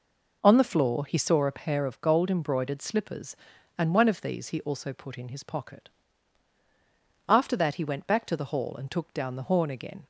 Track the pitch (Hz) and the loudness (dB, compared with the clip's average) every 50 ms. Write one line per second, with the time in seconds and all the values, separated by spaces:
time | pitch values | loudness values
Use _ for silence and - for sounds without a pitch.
0 | _ _ _ _ _ _ _ _ - 202 220 254 254 - - 165 139 123 120 131 | _ _ _ _ _ _ _ _ 8 8 8 8 6 4 2 2 2 2 0 -2
1 | 147 - - 151 - - 170 151 143 139 - - - 170 147 143 143 131 120 _ | -2 -2 -2 -4 2 2 2 2 2 0 -2 -4 -4 -2 0 0 0 -2 -6 _
2 | - 160 156 165 180 185 190 175 147 - 139 131 127 131 143 139 - - - 214 | 2 2 2 4 2 0 -2 -2 0 0 -2 -2 -2 -4 -6 -8 -8 -4 -4 -4
3 | - - 175 147 151 - - _ - - - - _ _ _ - 165 160 170 208 | -4 -4 -10 -10 -10 -12 -16 _ -20 -20 -20 -20 _ _ _ -2 0 2 4 4
4 | 233 226 190 - - 135 127 120 123 - - 156 - 147 143 - - 139 131 - | 4 4 2 0 -4 -6 -6 -6 -8 -6 -8 -6 -4 -4 -6 -4 -6 -8 -8 -8
5 | - 139 120 123 123 123 117 - - - - 147 - - - - _ - _ _ | -12 -12 -10 -10 -10 -10 -10 -12 -10 -8 -8 -8 -8 -8 -18 -20 _ -20 _ _
6 | _ _ _ _ _ _ _ _ _ _ _ _ _ _ _ _ _ _ _ _ | _ _ _ _ _ _ _ _ _ _ _ _ _ _ _ _ _ _ _ _
7 | _ _ _ _ _ - 202 240 269 - 262 180 170 147 - - 160 143 143 143 | _ _ _ _ _ 4 4 4 4 2 0 0 0 0 0 -2 -4 -4 -4 -6
8 | - - 202 233 - - 170 147 143 - - 139 120 123 123 135 135 135 - 180 | -2 -2 -2 -2 0 -4 -4 -4 -2 -4 -2 -2 -2 -4 -6 -8 -10 -4 -6 -6
9 | 151 _ _ 151 131 127 127 131 123 - 185 180 165 147 135 117 - - - - | -6 _ _ -6 -6 -4 -6 -8 -2 0 2 2 2 0 -4 -8 -10 -12 -12 -12
10 | - | -14